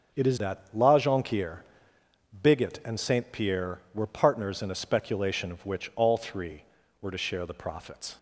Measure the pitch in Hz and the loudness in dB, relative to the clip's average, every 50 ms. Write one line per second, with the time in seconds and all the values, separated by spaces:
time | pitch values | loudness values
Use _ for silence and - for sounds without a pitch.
0 | _ _ _ 147 127 135 127 117 104 95 98 - - - - 110 120 135 151 143 | _ _ _ 0 2 2 2 2 -2 -4 -4 -8 -12 -12 0 4 8 8 8 8
1 | 120 143 135 135 - - 117 101 92 82 82 87 - - _ _ _ _ _ _ | 6 4 2 2 2 0 -2 -2 -2 -4 -8 -14 -18 -20 _ _ _ _ _ _
2 | _ _ _ _ _ _ - 98 - 147 151 123 120 90 - - - 117 113 104 | _ _ _ _ _ _ -18 4 6 6 6 6 2 -4 -4 -10 -8 -8 -8 -6
3 | - - 127 123 120 - - - 110 98 95 92 90 90 90 - _ _ - 104 | 0 0 0 0 0 -4 -6 -2 0 0 0 0 -2 -6 -8 -12 _ _ -6 -6
4 | 107 - - - - 147 131 113 104 98 95 - 107 95 92 - - - 127 117 | -6 -6 0 4 4 4 4 2 -4 -6 -6 -6 -6 -6 -6 -8 -4 0 -2 -2
5 | - - 113 98 98 98 92 - - 90 87 82 - 98 98 92 - - _ - | 0 -2 -4 -2 0 -2 -2 -4 -6 -8 -10 -10 -6 -6 -6 -6 -6 -10 _ 2
6 | 117 113 117 113 - - - 98 87 82 78 76 _ _ _ _ _ _ _ _ | 2 2 2 0 -4 -8 -8 -8 -8 -8 -10 -14 _ _ _ _ _ _ _ _
7 | - 98 92 90 - - 101 90 87 85 87 - - 87 80 82 - - 71 - | -10 -8 -6 -6 -6 -4 -4 -6 -6 -8 -10 -8 -8 -8 -10 -10 -14 -16 -16 -14
8 | - - - - | -14 -14 -14 -14